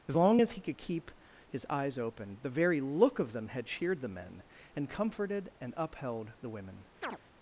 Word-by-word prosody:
As 140 - +2
long 195 +8 +9
as 235 -1 +7
he 195 - -9
could - - -5
keep 165 -2 -5 0.4
his - - -5
eyes 140 -2 0
open, 110 -4 -5
the 140 - -3
very 165 +2 +4
look 165 - +5
of 115 - 0
them 115 -3 -5
had 125 0 -6
cheered 180 +7 -1
the - - -3
men, 90 -1 -11 0.3
and 140 -2 -3
comforted 205 +2 -2
and 125 -2 -7
upheld 120 -9 -4
the 125 - -7
women. 100 -3 -12
140 Hz, 195 wpm, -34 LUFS, 115-180 Hz, 0.4 s, long